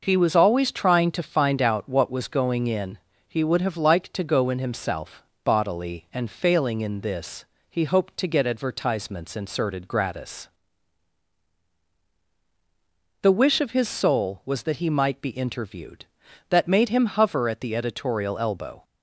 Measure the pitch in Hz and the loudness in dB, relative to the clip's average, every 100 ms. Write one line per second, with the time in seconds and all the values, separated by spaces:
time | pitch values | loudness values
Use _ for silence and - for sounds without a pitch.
0 | - 185 170 175 190 254 262 - 190 175 | 2 2 4 6 6 4 0 0 2 4
1 | 170 170 - 160 139 135 123 107 - 131 | 2 -2 -4 0 2 2 2 0 0 0
2 | 127 127 117 139 127 123 120 107 95 - | 0 -2 -2 -2 0 0 -2 -2 -4 -10
3 | _ _ _ 165 156 175 185 170 151 180 | _ _ _ -4 0 0 0 0 4 4
4 | - - 156 147 127 127 127 120 - 80 | 0 -8 0 2 2 -2 -4 -4 -4 -4
5 | 78 - _ _ - 110 104 87 87 85 | -6 -16 _ _ 0 2 0 -4 -6 -8
6 | _ 127 117 - 175 175 131 110 107 101 | _ -8 -8 -2 2 2 0 -2 -4 -4
7 | 104 90 - - - _ _ - 151 190 | -4 -6 -8 -16 -18 _ _ -4 2 2
8 | 180 - 175 151 123 110 131 - 131 110 | 0 -8 0 0 0 -2 -6 -4 -2 -2
9 | - 90 82 107 98 - 107 90 92 110 | -4 -10 -8 -8 -6 -4 -4 -4 -2 -2
10 | 95 82 67 - - _ _ _ _ _ | -2 -4 -12 -16 -18 _ _ _ _ _
11 | _ _ _ _ _ _ _ _ _ _ | _ _ _ _ _ _ _ _ _ _
12 | _ _ _ _ _ _ _ _ _ _ | _ _ _ _ _ _ _ _ _ _
13 | _ _ 196 190 277 - 277 254 240 - | _ _ 2 6 4 2 0 0 -2 0
14 | 180 131 95 98 - 135 - 147 170 147 | 2 2 0 -4 -6 -4 -4 -2 -2 0
15 | 139 135 139 127 127 123 104 90 69 - | 0 -2 -8 -4 -4 -4 -8 -10 -12 -16
16 | - _ _ - _ 175 170 190 233 247 | -20 _ _ -20 _ 2 4 2 2 2
17 | 226 - 220 147 117 110 123 110 120 - | 0 2 2 2 -2 -2 -4 -2 -4 -4
18 | 131 110 101 95 113 92 71 - _ _ | -4 -2 -2 -2 -2 -4 -8 -12 _ _